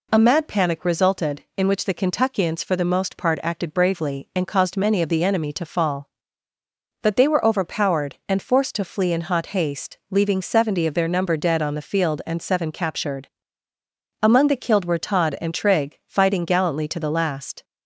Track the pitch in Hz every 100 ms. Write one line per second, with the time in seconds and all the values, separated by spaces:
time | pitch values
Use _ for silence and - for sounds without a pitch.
0 | _ 214 226 294 311 208 180 165 180 165
1 | 190 196 156 143 _ - 190 196 - 175
2 | 185 - 262 - 170 160 - 180 175 180
3 | 190 - 170 160 165 170 160 180 185 190
4 | 151 139 - 185 185 202 185 - 208 202
5 | 160 160 180 196 151 147 170 - 160 139
6 | 139 _ _ _ _ _ _ _ _ _
7 | 214 208 285 311 220 208 175 - 202 165
8 | 143 - - 196 - 254 269 - 190 -
9 | 180 170 165 175 - 196 151 143 - -
10 | _ 190 202 190 - 226 226 185 160 151
11 | 165 180 185 156 170 165 151 147 - 196
12 | 175 151 - 165 - 180 160 - 165 -
13 | 156 135 143 _ _ _ _ _ _ _
14 | _ _ 220 240 294 269 - 208 175 170
15 | - 196 160 - 165 - 208 175 143 _
16 | _ - 190 180 170 180 180 147 151 165
17 | 151 160 165 139 - - _ _